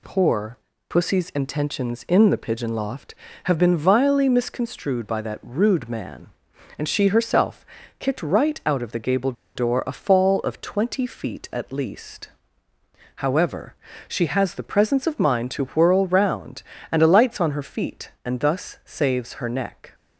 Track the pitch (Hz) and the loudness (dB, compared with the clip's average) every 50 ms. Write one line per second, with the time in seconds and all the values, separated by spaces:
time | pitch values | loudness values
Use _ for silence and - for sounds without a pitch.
0 | _ - - 190 185 160 120 104 104 113 120 _ _ _ _ _ _ _ - 175 | _ -4 0 2 2 2 2 0 -2 -8 -12 _ _ _ _ _ _ _ 0 0
1 | 170 - 196 185 170 - _ 143 135 131 - 151 147 143 - - 127 120 120 - | 0 2 -2 -2 -2 -2 _ -4 -4 -4 -2 -4 -2 -2 -2 -4 -4 -4 -6 -8
2 | - - 175 196 220 196 127 110 - - 113 113 120 113 113 110 107 104 117 135 | -2 2 4 6 6 6 4 2 -2 -4 -4 -2 -2 -4 -2 -4 -4 -4 -6 -10
3 | - - - _ - - - - _ - 175 151 175 180 180 156 147 180 202 240 | -12 -18 -20 _ -20 -20 -20 -8 _ -2 2 4 4 4 4 4 4 4 4 4
4 | 269 285 285 277 277 269 247 247 240 - - - 240 - - - - 147 127 120 | 4 2 2 2 2 4 2 2 0 -2 -6 -6 -6 -6 -8 -8 -4 -4 -4 -4
5 | 110 - 110 110 107 110 107 - - 120 120 143 202 220 196 147 117 113 117 113 | -2 -4 -4 -4 -2 -4 -6 -6 -10 -8 0 2 4 4 4 2 0 -4 -6 -6
6 | 92 85 71 65 87 101 _ _ _ _ _ - - - - - 151 - - - | -6 -10 -12 -14 -18 -20 _ _ _ _ _ -20 -20 -18 -8 -6 -4 -4 0 2
7 | 202 196 185 226 226 - - - 110 98 - - _ - - - - - _ _ | 2 4 4 2 0 4 2 2 2 2 -4 -14 _ -20 -20 -20 -20 -20 _ _
8 | - 269 262 - - 147 160 220 285 311 302 - _ 156 147 127 120 107 - 120 | -4 -4 -4 -2 -2 0 2 2 2 0 -2 -2 _ -2 0 0 -2 -4 -6 -4
9 | 107 131 127 127 123 135 120 _ _ _ _ - 123 117 120 127 - - - - | -2 0 0 0 0 -4 -4 _ _ _ _ -2 0 0 0 0 -2 -4 -10 -8
10 | - - 190 185 185 190 196 185 - 123 123 - - - - 208 226 240 - - | 2 2 4 4 4 2 2 2 -2 -4 -6 -6 -14 -6 -2 -2 -2 -2 -2 -4
11 | 247 240 - - - 123 104 80 - - - - - _ 131 143 135 101 - - | -4 -6 -6 -6 -6 -6 -6 -8 -12 -8 -8 -8 -8 _ -6 -4 -4 -4 -6 -12
12 | - - - - - - _ _ _ _ _ _ _ _ _ _ _ _ _ _ | -16 -18 -18 -18 -20 -20 _ _ _ _ _ _ _ _ _ _ _ _ _ _
13 | - - _ - - 135 127 151 175 139 104 82 - - - _ _ - - - | -20 -20 _ -4 -2 0 2 2 0 0 -2 -10 -10 -12 -18 _ _ -20 -20 -20
14 | - _ - - 180 147 - 202 196 180 - - - - - 202 214 - 277 269 | -16 _ -2 -2 -2 0 2 0 0 0 -2 -8 -10 0 2 2 2 4 0 0
15 | - 320 302 - 180 147 127 117 117 127 - - 135 - - 156 165 175 185 190 | 0 -2 0 2 2 2 2 0 -2 -4 -4 -4 -6 -2 2 4 4 4 4 2
16 | 196 175 185 190 208 185 123 98 82 87 - - - - - - - - - 156 | 2 2 2 2 2 2 -2 -4 -8 -12 -16 -16 -18 -20 -20 -20 -8 -2 2 4
17 | 156 160 175 208 262 233 - - 180 151 139 147 139 - - - 190 123 - _ | 4 6 6 6 4 4 0 -2 -2 0 0 -4 -6 -6 -6 -6 -6 -6 -6 _
18 | - - _ _ _ 123 127 120 147 147 175 190 - - - - _ - - - | -20 -20 _ _ _ -4 -2 0 0 0 0 0 -8 -16 -18 -20 _ -20 -4 -2
19 | 147 135 127 127 117 - - - 135 117 120 131 117 - - _ - - _ _ | 0 0 0 -2 -4 -8 -10 -8 -6 -4 -4 -4 -6 -6 -10 _ -20 -20 _ _
20 | _ _ _ | _ _ _